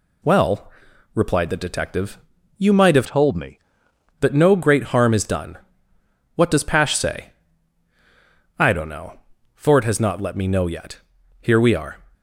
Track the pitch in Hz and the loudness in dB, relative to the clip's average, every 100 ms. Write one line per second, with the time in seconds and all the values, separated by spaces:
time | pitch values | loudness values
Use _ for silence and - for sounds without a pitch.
0 | _ _ 139 185 85 101 - _ - _ | _ _ 0 2 0 -4 -8 _ -20 _
1 | _ - 104 90 82 87 87 - 80 95 | _ -4 0 0 -2 -4 -6 -8 -6 -6
2 | 101 - _ _ _ _ 196 196 190 139 | -6 -12 _ _ _ _ 0 4 4 4
3 | - 139 147 85 67 - _ _ _ _ | 0 0 0 -2 -10 -18 _ _ _ _
4 | _ _ 135 143 175 196 151 143 113 127 | _ _ -2 2 2 4 2 0 2 2
5 | 120 110 - 85 78 - _ _ _ _ | 2 0 -2 -8 -8 -18 _ _ _ _
6 | _ _ _ - 170 151 - 156 147 - | _ _ _ -2 0 0 0 -2 0 -2
7 | - - - _ _ _ _ _ _ _ | -6 -8 -16 _ _ _ _ _ _ _
8 | _ _ _ _ _ - 143 87 78 76 | _ _ _ _ _ -2 0 0 -6 -12
9 | 85 - _ _ _ _ - 143 117 107 | -16 -20 _ _ _ _ 2 2 2 -2
10 | 107 90 98 95 95 95 90 80 - - | -2 -2 -6 -4 -2 -2 -2 -6 -14 -20
11 | _ _ _ _ - 113 120 90 76 - | _ _ _ _ 0 4 4 0 -6 -18
12 | _ _ | _ _